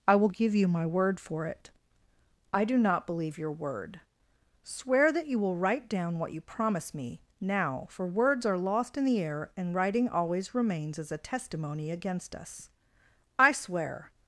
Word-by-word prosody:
I 195 - +10
will 210 +2 +6
give 215 +3 +1
you 200 -2 +5
my 170 -2 +1
word 185 +3 +2
for 160 0 -6
it." 160 - -9 0.8
"I 200 +2 +4
do 255 +3 +1
not 195 -9 +4
believe 165 -2 -4
your 155 -1 -4
word. 150 - -7 0.6
Swear 265 +4 +4
that 335 -1 -2
you 250 -4 0
will 190 -3 0
write 225 +7 0
down 170 -5 -2
what 165 - -4
you 160 - -8
promise 215 -1 -2
me, 125 -5 -9 0.2
now, 190 -9 -1
for 185 - -6
words 240 +7 +3
are 195 -4 +2
lost 210 +9 -1
in 275 - +1
the 250 -4 +3
air, 155 -3 -4
and 180 -1 -4
writing 200 +7 +2
always 175 +3 -1
remains 165 -10 -1
as 155 -1 -8
a 155 - -3
testimony 155 - -6
against 180 +1 -6
us." - - -13 0.7
"I 270 +2 +10
swear!" 180 - -5
185 Hz, 180 wpm, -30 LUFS, 165-225 Hz, 0.8 s, I